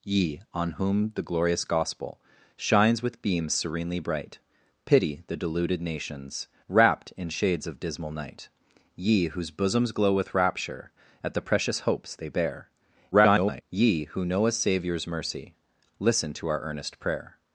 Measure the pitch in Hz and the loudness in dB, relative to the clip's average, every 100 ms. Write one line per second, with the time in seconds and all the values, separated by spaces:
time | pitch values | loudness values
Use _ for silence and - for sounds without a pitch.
0 | 101 101 85 73 - 87 87 80 98 104 | 2 2 2 -2 -8 -4 -4 -2 0 2
1 | 107 104 85 85 87 87 - 82 80 - | 0 -4 -4 0 0 0 0 0 0 -6
2 | 69 - _ _ _ - - 104 110 113 | -10 -12 _ _ _ -10 2 4 4 2
3 | 113 - 104 87 80 - 82 82 85 87 | -4 -4 -2 -2 -2 -4 -4 -4 -4 -4
4 | 82 78 - - _ _ _ _ - 139 | -2 -4 -6 -18 _ _ _ _ 2 4
5 | 87 73 - 87 85 82 85 90 82 78 | 4 -4 -8 -4 -2 0 0 0 -2 -6
6 | - 69 69 - - _ - 98 113 - | -8 -10 -10 -12 -14 _ 2 6 6 4
7 | - - 87 - 101 85 82 71 85 73 | -6 -10 -8 0 0 0 -4 -6 -8 -6
8 | 78 76 69 - - _ _ _ _ - | -8 -6 -10 -12 -20 _ _ _ _ -4
9 | 95 107 82 92 80 - 98 120 120 107 | 2 4 2 -2 -8 -2 0 0 0 2
10 | 101 98 92 95 92 - - 65 - _ | 2 2 0 2 2 0 -8 -10 -14 _
11 | _ _ 85 90 - 104 - 110 - 85 | _ _ -4 -4 0 0 0 -2 -2 -2
12 | - - 78 87 82 67 - _ _ _ | -4 -12 -6 -2 -2 -4 -16 _ _ _
13 | _ 101 104 101 98 - _ 92 117 82 | _ 6 6 6 2 -4 _ 2 2 2
14 | 76 95 90 92 110 113 104 95 87 85 | -2 -4 -2 0 0 0 0 0 0 -4
15 | - 82 - 73 - _ _ _ _ _ | -4 -6 -6 -10 -12 _ _ _ _ _
16 | 104 117 78 76 82 76 80 73 - - | 0 0 -4 -6 -4 -4 -4 -8 -10 -8
17 | 90 76 - _ _ | -4 -4 -8 _ _